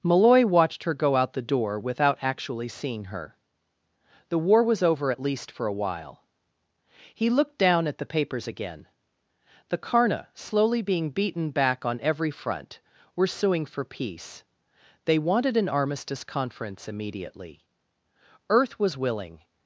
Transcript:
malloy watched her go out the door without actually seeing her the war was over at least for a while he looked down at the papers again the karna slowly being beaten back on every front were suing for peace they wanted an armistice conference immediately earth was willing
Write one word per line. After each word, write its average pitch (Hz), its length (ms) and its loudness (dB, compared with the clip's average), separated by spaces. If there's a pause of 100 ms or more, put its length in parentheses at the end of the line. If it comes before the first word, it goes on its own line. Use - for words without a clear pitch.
malloy 220 440 6
watched 170 360 4
her 165 100 0
go 139 220 2
out 127 180 2
the 135 80 -2
door 113 380 0
without 123 420 2
actually 127 460 -4
seeing 117 380 -8
her 92 320 -10 (920)
the 170 100 0
war 202 240 4
was 226 180 0
over 147 300 2
at 131 140 -2
least 139 280 -4
for 117 160 -6
a 104 60 -2
while 87 500 -6 (880)
he 226 160 -2
looked 269 300 0
down 175 300 4
at 139 100 -6
the 143 80 -6
papers 135 400 -4
again 87 400 -10 (840)
the 175 80 -2
karna 233 560 0
slowly 220 480 0
being 170 280 -2
beaten 170 400 -2
back 131 340 0
on 120 180 -4
every 151 300 -2
front 85 480 -8 (360)
were 185 120 2
suing 180 380 0
for - 180 -8
peace - 600 -10 (600)
they 160 140 4
wanted 220 380 0
an 202 120 0
armistice 139 540 -4
conference 117 640 -8
immediately 98 760 -10 (840)
earth 240 300 2
was 180 180 0
willing 104 440 -4 (240)